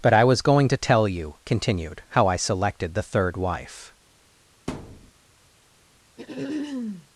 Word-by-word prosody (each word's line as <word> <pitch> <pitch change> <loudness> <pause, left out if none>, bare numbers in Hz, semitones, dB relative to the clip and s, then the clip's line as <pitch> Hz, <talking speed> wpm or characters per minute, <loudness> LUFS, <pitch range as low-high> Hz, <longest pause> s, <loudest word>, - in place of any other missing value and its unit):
"But 120 - +5
I 110 - +8
was 125 0 +5
going 140 -2 +5
to 135 - +2
tell 110 -4 +3
you," 85 -6 -7
continued, 80 -3 -3
"how - - +4
I 90 - +1
selected 95 -1 -2
the 105 - -3
third 95 -3 -1
wife. 90 -2 -7
95 Hz, 115 wpm, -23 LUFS, 90-110 Hz, -, I